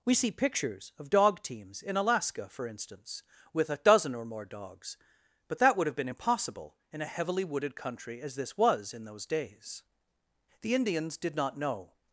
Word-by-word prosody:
We 250 Hz, -, +4 dB
see 240 Hz, -2 st, +6 dB
pictures 270 Hz, +6 st, -2 dB
of 145 Hz, -2 st, -14 dB
dog 200 Hz, -2 st, +6 dB
teams 100 Hz, -5 st, -9 dB
in 195 Hz, -, -5 dB
Alaska, 220 Hz, +4 st, +2 dB
for 125 Hz, -3 st, -7 dB
instance, 105 Hz, -4 st, -9 dB, 0.3 s
with 160 Hz, -1 st, +1 dB
a 145 Hz, -, -2 dB
dozen 155 Hz, -, +7 dB
or 115 Hz, -1 st, -8 dB
more 110 Hz, -2 st, -9 dB
dogs, 95 Hz, -1 st, -11 dB, 0.5 s
but -, -, -6 dB
that 260 Hz, 0 st, +8 dB
would 175 Hz, -, +2 dB
have 150 Hz, -, -2 dB
been 130 Hz, -, -3 dB
impossible 235 Hz, -, -1 dB, 0.2 s
in 155 Hz, -, -9 dB
a 155 Hz, -, -6 dB
heavily 180 Hz, +2 st, -1 dB
wooded 145 Hz, -5 st, -4 dB
country 120 Hz, -1 st, -9 dB
as 145 Hz, -4 st, -8 dB
this 135 Hz, +4 st, -6 dB
was 205 Hz, -, +3 dB
in 115 Hz, -2 st, -12 dB
those 105 Hz, -2 st, -10 dB
days. 115 Hz, -9 st, -5 dB, 0.8 s
The 230 Hz, -, -2 dB
Indians 165 Hz, -, 0 dB
did 165 Hz, -1 st, -4 dB
not 140 Hz, -3 st, -2 dB
know 120 Hz, -, -4 dB
145 Hz, 190 wpm, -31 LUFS, -, 0.8 s, that